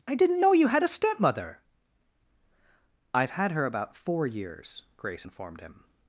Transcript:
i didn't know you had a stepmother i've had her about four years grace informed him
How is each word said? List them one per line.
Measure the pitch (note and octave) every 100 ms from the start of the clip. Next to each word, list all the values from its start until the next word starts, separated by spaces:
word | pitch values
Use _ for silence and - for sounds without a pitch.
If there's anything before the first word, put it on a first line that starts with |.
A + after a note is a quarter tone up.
| -
i |
didn't | C4 F4+ F4+
know | G4
you | F4 D4+
had | D4+
a | E4+
stepmother | - A4 G#4+ E3 G#2 E2 - _ _ _ _ _ _ _ _ _ _ _ _ _ _ _
i've | B2+ B2+
had | E3+ G3
her | D#3
about | C3+ A2+ G#2
four | - - E3+
years | C#3 A2 F#2 D#2+ - - _ _
grace | G#2 F2
informed | - - F#2 E2
him | D#2+ - _ _